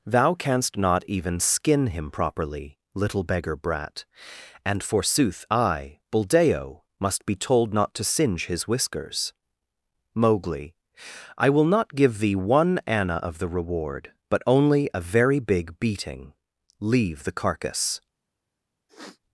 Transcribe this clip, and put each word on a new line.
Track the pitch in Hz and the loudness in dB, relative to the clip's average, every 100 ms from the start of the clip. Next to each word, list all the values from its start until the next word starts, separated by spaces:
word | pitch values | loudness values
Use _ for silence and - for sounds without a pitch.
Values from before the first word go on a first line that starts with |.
Thou | - 120 139 | 2 2 4
canst | 175 143 127 127 101 | 0 0 0 0 0
not | 98 90 | 2 2
even | - 98 87 87 | 0 -4 -2 -2
skin | - - - 143 131 | 0 0 2 2 0
him | 82 76 | -4 -8
properly, | - 80 - 76 73 71 _ _ | -4 -4 -2 -6 -8 -12 _ _
little | 98 101 101 | -4 -2 -2
beggar | 87 90 82 | -2 -2 -2
brat, | 78 85 78 73 - - - - - - - | -6 -4 -4 -6 -14 -18 -20 -20 -20 -20 -8
and | - 101 | -4 -4
forsooth | - 104 87 - 120 - - | 0 0 0 2 0 -2 -2
I, | 113 110 76 69 76 _ | 0 0 -2 -8 -18 _
Buldeo, | 110 98 160 160 78 67 65 _ _ | -2 2 4 4 0 -6 -16 _ _
must | 98 - | -4 -2
be | - | -4
told | 98 - 127 113 | -6 2 2 4
not | 104 104 | 0 0
to | - | -2
singe | 104 - 143 85 - | -4 0 0 0 -4
his | 87 - | -6 -2
whiskers. | 127 - 78 - - - _ _ _ _ _ _ _ _ | -2 -2 -6 -8 -8 -8 _ _ _ _ _ _ _ _
Mowgli, | 110 117 107 87 71 73 _ _ - - - - - | 2 4 4 0 -6 -10 _ _ -20 -18 -18 -20 0
I | 131 | 2
will | 143 | 4
not | 156 208 - | 4 2 0
give | 135 135 107 | 2 2 4
thee | 107 | 0
one | 98 95 139 170 185 - | 0 4 4 4 0 0
anna | 110 92 82 | 0 0 -2
of | 90 82 | -4 -6
the | 90 | -4
reward, | 90 82 85 76 67 - _ _ | -4 -2 -4 -4 -8 -12 _ _
but | 101 - | 0 4
only | 135 147 143 143 | 4 6 4 0
a | 95 | -4
very | 85 110 123 143 | 0 4 4 2
big | 110 92 85 85 | 2 0 0 -4
beating. | 117 98 - 65 67 _ _ _ _ _ | -2 -2 -8 -12 -14 _ _ _ _ _
Leave | 104 127 98 76 | 0 2 2 -2
the | - | -6
carcass!" | - 95 82 - - - - _ _ _ _ _ _ _ _ _ - - _ _ | -2 -2 -2 -6 -4 -4 -6 _ _ _ _ _ _ _ _ _ -20 -20 _ _